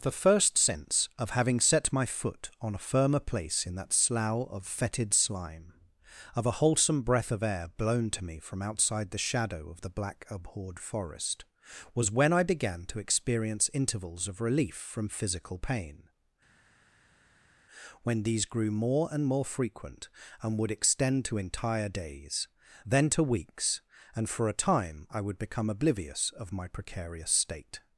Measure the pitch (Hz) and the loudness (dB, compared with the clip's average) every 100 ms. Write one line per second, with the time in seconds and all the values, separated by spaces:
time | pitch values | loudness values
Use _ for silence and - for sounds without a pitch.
0 | 135 - 185 202 - - - 80 - - | -2 4 6 6 6 4 4 2 0 0
1 | - - 113 123 123 120 - 156 - 135 | 0 -2 0 2 4 4 6 6 4 0
2 | 123 - 117 - - _ 113 98 - 131 | 0 -2 -4 -4 -16 _ -6 -6 0 4
3 | 139 143 - 107 78 - 92 90 - - | 4 2 0 -4 -2 -2 -2 -6 0 2
4 | - 117 110 113 131 101 - - 123 - | 4 2 0 0 -4 -8 -8 -2 -2 0
5 | 107 - - 98 85 80 82 - - _ | 2 4 4 0 -8 -12 -18 -20 -20 _
6 | - - - - 117 - 156 156 - 151 | -20 -20 -4 0 0 4 4 6 4 2
7 | 120 123 - 107 110 92 85 - 110 120 | 2 2 2 -2 0 -2 -6 -2 2 2
8 | 113 - 90 80 - 95 101 110 - 107 | 0 -2 -6 -10 -10 -6 -4 0 2 2
9 | 98 101 - 127 113 87 80 82 90 - | -4 -4 -2 0 -2 -4 -10 -10 -8 -4
10 | 98 - - 101 85 104 95 87 - 110 | -6 -8 -12 -10 -10 -10 -10 -10 -8 -6
11 | 85 - - - - _ - - - 120 | -6 -6 -6 -6 -8 _ -20 -20 -6 0
12 | 107 113 147 175 180 160 113 87 90 110 | 2 4 6 6 4 0 0 -4 -8 -8
13 | 98 - - 117 110 107 - 143 135 104 | 0 0 2 0 0 0 0 2 0 -2
14 | 87 87 101 90 117 143 120 - - - | -6 -6 -8 -2 0 2 0 -4 -10 -6
15 | 107 - 104 90 - 90 - 123 80 73 | -6 -4 -4 -4 -6 -8 -4 -4 -4 -14
16 | - _ _ _ _ _ _ _ _ _ | -20 _ _ _ _ _ _ _ _ _
17 | _ _ _ _ _ _ _ - - - | _ _ _ _ _ _ _ -20 -20 -6
18 | 120 113 107 113 104 117 110 107 117 139 | -2 0 2 0 0 0 0 2 2 2
19 | 165 147 143 135 131 - 120 - - - | 2 0 2 0 0 -2 -4 -4 -16 -14
20 | - - - - 113 110 110 107 - - | -18 -18 -20 -6 -4 0 -2 0 0 2
21 | 131 135 117 110 92 - 117 110 104 95 | 2 2 0 -4 -4 -4 -2 0 -2 -4
22 | 80 71 71 - - _ - - 101 131 | -8 -12 -8 -6 -6 _ -20 -16 2 4
23 | 151 - 147 110 - - - - _ - | 4 4 2 2 -2 -4 -4 -4 _ -20
24 | - - 110 - 113 104 - 156 87 76 | -8 -4 -2 0 0 0 2 2 0 -8
25 | - 110 101 98 110 - 107 104 156 104 | -8 -4 -4 -6 -6 -2 -2 2 0 0
26 | 76 - - - 95 90 90 - - 98 | -4 -4 -6 -6 -8 -8 -8 -10 -10 -10
27 | 85 85 - - - 80 - - _ | -8 -8 0 0 0 -6 -10 -18 _